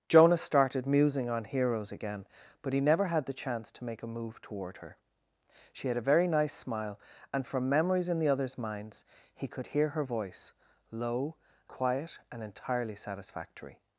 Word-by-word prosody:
Jonas 165 +1 +10
started 135 -2 +4
musing 140 -2 +4
on 115 -2 -2
Heroes 115 -3 0
again, 105 -2 -7 0.4
but 135 - -4
he 135 - +3
never 155 +7 +5
had 165 -6 +1
the 135 - -4
chance 120 -4 -4
to - - -13
make 115 -2 -7
a - - -5
move 115 -1 -7
toward 95 -3 -8
her. - - -15 0.8
She - - -5
had 120 -1 0
a - - 0
very 150 +9 +5
nice 150 -3 +2
smile, 110 -4 -3 0.3
and 135 -1 0
from 130 0 -1
memories 180 +5 +3
in 170 -2 +1
the 160 - +2
others' 135 -2 +1
minds 110 -2 -5 0.3
he - - -6
could - - -8
hear 150 +1 +2
her 150 +1 -1
voice, 110 -9 -3 0.4
low 120 +7 -3 0.3
quiet 130 +5 -2
and 115 -2 -9
entirely 110 +2 -3
satisfactory. 100 -1 -9
130 Hz, 175 wpm, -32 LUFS, 115-145 Hz, 0.8 s, Jonas